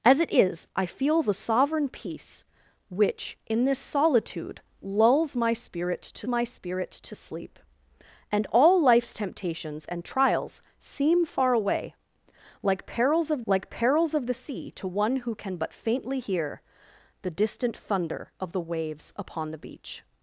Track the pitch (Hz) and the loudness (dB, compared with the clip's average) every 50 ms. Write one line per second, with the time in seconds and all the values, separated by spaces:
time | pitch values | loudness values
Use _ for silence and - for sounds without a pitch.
0 | - - 269 269 339 - - 277 196 180 175 - - _ _ - 208 - - - | 8 6 6 6 4 4 6 4 4 4 2 -6 -10 _ _ -4 -4 -4 -4 -2
1 | 269 294 311 330 277 254 262 - - - 220 240 277 285 320 311 294 254 - - | 0 2 2 2 2 2 -2 -2 0 0 2 2 2 2 2 -2 -2 -2 -4 -8
2 | - 190 160 143 - - - - - _ _ _ _ _ _ _ _ _ 180 185 | -8 -8 -8 -4 -4 -4 -4 -4 -8 _ _ _ _ _ _ _ _ _ 0 2
3 | 214 175 - - - - - _ _ _ 220 226 247 269 277 262 - - - 277 | 2 2 2 -4 -10 -10 -12 _ _ _ 0 2 2 2 2 0 -2 -2 0 2
4 | 294 330 285 226 214 - - 170 135 82 - - _ _ _ _ - 196 196 208 | 2 4 4 2 2 0 -6 -6 -8 -8 -10 -12 _ _ _ _ -10 -4 2 4
5 | 220 233 262 302 330 277 - 240 233 226 226 - - - - 170 175 180 180 - | 6 6 6 4 2 0 -2 -2 0 0 0 -2 -4 -4 -4 -4 -2 -2 -4 -4
6 | - - - - - 247 240 240 240 240 - - - 175 180 185 185 - - - | -6 -10 -10 -8 -6 -2 -2 -2 -2 -4 -6 -8 -6 -6 -4 -4 -4 -6 -10 -14
7 | - - - - - - 156 170 - - _ - _ _ _ _ _ _ _ _ | -12 -10 -8 -8 -6 -6 -8 -8 -8 -12 _ -20 _ _ _ _ _ _ _ _
8 | - - - - _ _ - 208 214 - - 240 285 339 381 370 311 262 233 240 | -20 -20 -20 -20 _ _ -2 -2 0 2 4 6 8 8 6 6 6 6 6 6
9 | 233 - - - 214 190 - - - 175 165 - - 156 147 156 - - 175 175 | 4 0 -6 -4 -6 -6 -6 -6 -4 -4 -4 -4 -6 -8 -8 -8 -8 -6 -8 -8
10 | 170 - - 254 269 233 180 135 139 151 - - _ _ _ _ - - - - | -8 -4 0 2 2 4 2 0 -2 -4 -10 -14 _ _ _ _ -6 -6 -2 2
11 | 277 302 339 349 339 - - - 262 254 247 226 196 196 165 107 - - - _ | 2 4 4 4 2 0 0 0 2 2 2 2 2 0 -2 -2 -4 -8 -12 _
12 | _ _ _ _ _ _ _ _ - - - _ - 202 196 185 - - - 233 | _ _ _ _ _ _ _ _ -20 -20 -20 _ 0 0 0 0 -4 -8 -2 0
13 | 240 277 311 339 320 285 311 254 226 196 196 196 - _ - - 233 247 285 320 | 2 4 4 2 2 0 -2 -2 2 0 0 0 0 _ -4 0 2 2 4 4
14 | 339 302 285 302 247 233 240 - - - 262 185 113 - - - - 185 175 202 | 2 2 0 -2 0 -2 -4 -4 -4 -6 -8 -8 -8 -8 -10 -8 -8 -4 -2 0
15 | 208 226 262 262 - 247 220 - - 196 185 165 156 - - - _ 220 226 269 | 0 0 0 -2 -2 -4 -6 -6 -6 -6 -4 -4 -4 -6 -6 -6 _ -2 -2 -2
16 | - 233 269 262 - - 190 175 156 143 92 - _ _ _ _ - - - - | -2 -4 -6 -6 -4 -2 -2 -2 -2 -4 -6 -10 _ _ _ _ -20 -20 -20 -20
17 | _ _ _ _ - 185 160 - 208 208 - - - 233 220 - - - 208 185 | _ _ _ _ -8 -8 0 0 0 0 0 -2 -2 -4 -4 -6 -6 -2 -2 -2
18 | 175 156 151 - - _ _ _ 185 170 - 190 170 160 170 165 160 156 151 156 | 0 -2 -4 -8 -10 _ _ _ -10 -4 -4 -6 -4 -2 -4 -4 -2 -4 -4 -6
19 | - - - - 202 - - 165 156 156 156 151 - - - - - - - - | -8 -8 -8 -8 -10 -8 -6 -6 -6 -6 -6 -8 -10 -14 -14 -12 -12 -12 -12 -12
20 | _ _ _ _ | _ _ _ _